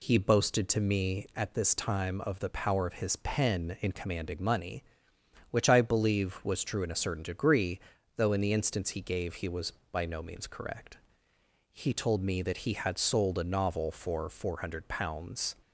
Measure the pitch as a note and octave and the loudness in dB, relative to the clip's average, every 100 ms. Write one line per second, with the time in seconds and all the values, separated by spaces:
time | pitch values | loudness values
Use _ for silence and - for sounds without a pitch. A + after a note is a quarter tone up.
0 | - A#2 F#2+ G#2+ - - G2 A2+ G2+ G2+ | 4 4 8 6 6 0 0 0 2 2
1 | F#2+ F#2+ - - G#2 - G2 - - G2 | 2 -2 -6 -6 -4 0 0 0 0 0
2 | F#2+ F#2+ - F#2+ F#2+ - G#2 G2 F2+ - | 0 -2 -4 -4 -6 -2 2 2 0 -2
3 | F#2 - - - C3 F#2+ E2 F#2 G2+ - | -4 -4 -2 2 2 2 -2 -2 -4 -2
4 | G2 E2+ D#2+ D#2+ G2 A2+ F2 C3+ - _ | -4 -4 -4 -4 0 0 -2 -12 -16 _
5 | _ _ _ - - A#2 - B2 A#2 A2+ | _ _ _ -20 -2 0 6 6 6 4
6 | A2 G#2 F#2+ - - F#2 - G#2+ F2 E2 | 4 4 0 -4 -4 -2 -2 -2 -2 -2
7 | G2+ E2 E2+ F2 D3 C#3 F2+ F2+ - _ | -2 -4 -6 0 4 4 2 -4 -12 _
8 | _ - G#2+ G2+ G2+ G#2+ - G2+ F#2+ G2 | _ 0 2 4 2 2 0 -2 -4 -6
9 | - F2+ E2+ - F#2 F2 E2 - _ F2+ | -4 -2 -2 -4 -4 -2 -4 -8 _ -4
10 | E2+ D#2+ E2 E2+ - - - - - - | -2 -4 -8 -12 -12 -8 -8 -8 -12 -20
11 | _ _ _ _ _ _ _ - C#3 - | _ _ _ _ _ _ _ -6 -4 -2
12 | A#2+ G#2+ F#2+ F#2 F#2 F2+ A#2+ G#2 F#2 E2+ | 0 2 2 0 -2 -2 -2 -2 -2 0
13 | - A2+ G2 F2 F2 F#2+ F#2+ F2+ D#2+ - | 2 2 2 0 0 0 0 0 -4 -4
14 | - E2 D#2+ - G2+ E2 F2 D#2+ - - | -4 -4 -4 -4 -6 -4 -6 -8 -8 -4
15 | F2 D#2 F2 A#2 - - _ | -4 -4 -10 -6 -6 -8 _